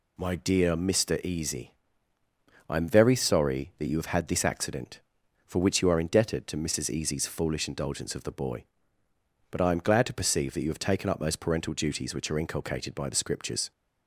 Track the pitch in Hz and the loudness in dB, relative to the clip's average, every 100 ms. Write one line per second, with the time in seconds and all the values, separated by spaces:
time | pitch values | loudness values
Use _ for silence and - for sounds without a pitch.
0 | _ - 90 90 - 95 87 82 92 90 | _ -6 -4 -2 2 4 4 2 0 0
1 | - 82 87 87 71 64 - _ _ _ | 0 -2 -2 -4 -4 -8 -12 _ _ _
2 | _ _ _ _ _ _ - 80 82 107 | _ _ _ _ _ _ -4 -2 6 8
3 | 117 127 - 90 71 65 69 _ 76 78 | 8 6 4 4 4 0 -6 _ -2 -2
4 | - 82 82 87 - - - 67 60 - | 0 -2 0 0 0 -2 -6 -8 -10 -16
5 | _ _ _ _ _ 92 95 - 92 82 | _ _ _ _ _ 2 2 4 4 4
6 | 82 110 113 69 - 76 80 - 76 78 | 4 2 2 -4 -6 -6 -4 -4 -2 -4
7 | 76 69 - - 82 78 - 69 71 71 | -4 -4 -6 -2 -2 0 -4 -4 -4 -4
8 | 62 - - - 67 58 - _ _ _ | -8 -8 -8 -6 -6 -6 -12 _ _ _
9 | _ _ _ _ _ 90 90 87 - 110 | _ _ _ _ _ 0 2 2 4 2
10 | 123 - 85 85 67 78 71 76 - 95 | 2 -2 0 0 -2 -2 -4 -2 0 0
11 | 95 - 78 - - 82 80 76 78 - | 0 -2 -2 -2 0 -2 -2 -2 -2 -2
12 | 64 67 - 78 82 71 - 65 69 - | -6 -6 -4 -4 -2 -6 -4 -6 -6 -6
13 | 71 - - - - - - _ _ _ | -4 -4 -2 -4 -4 -6 -6 _ _ _